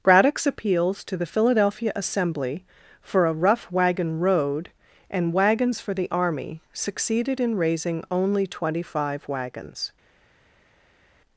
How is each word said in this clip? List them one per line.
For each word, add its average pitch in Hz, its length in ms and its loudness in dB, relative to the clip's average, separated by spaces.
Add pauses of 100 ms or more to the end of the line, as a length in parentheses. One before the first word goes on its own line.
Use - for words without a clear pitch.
Braddock's 196 440 6
appeals 190 560 0
to - 140 -6
the 165 100 -4
Philadelphia 220 680 2
Assembly 170 680 -4 (380)
for 185 240 2
a 165 80 2
rough 185 360 0
wagon 175 520 0
road 160 500 0 (400)
and 170 220 0
wagons 220 480 2
for 202 120 -6
the 185 160 -2
army 160 540 -2 (100)
succeeded 240 680 -4
in 233 160 0
raising 165 520 0
only 196 380 0
twenty 165 360 -4
five 147 440 -4
wagons. 127 640 -8 (1500)